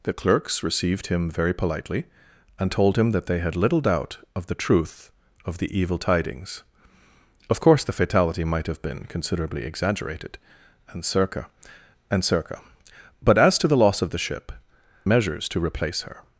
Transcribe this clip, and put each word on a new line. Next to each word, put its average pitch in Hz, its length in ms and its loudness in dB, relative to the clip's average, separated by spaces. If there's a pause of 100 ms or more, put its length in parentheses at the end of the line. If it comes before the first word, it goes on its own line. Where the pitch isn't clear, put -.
The 95 100 -2
clerks - 500 0
received 90 440 -2
him 87 220 0
very 85 240 0
politely, 90 520 -4 (540)
and 95 120 0
told 98 260 4
him 113 140 4
that 95 160 0
they 90 120 0
had 85 160 -2
little 127 260 2
doubt 90 360 -2 (180)
of 90 120 -8
the - 80 -4
truth - 560 0 (340)
of 87 140 -8
the - 180 -4
evil 87 220 0
tidings. 85 640 -2 (880)
Of 110 100 0
course 156 240 6
the - 100 -4
fatality 87 500 0
might 82 240 -2
have 80 140 -6
been 71 240 -8
considerably 80 580 -6
exaggerated, - 760 -6 (500)
and 85 160 -10
circa. - 440 0 (600)
And 95 160 0
circa, - 360 -2 (600)
but 110 160 6
as 151 220 6
to - 80 0
the 147 100 4
loss 104 240 4
of 90 80 0
the - 80 -6
ship, - 340 -8 (560)
measures 104 420 0
to 85 160 -2
replace - 360 -4
her. - 240 -18 (140)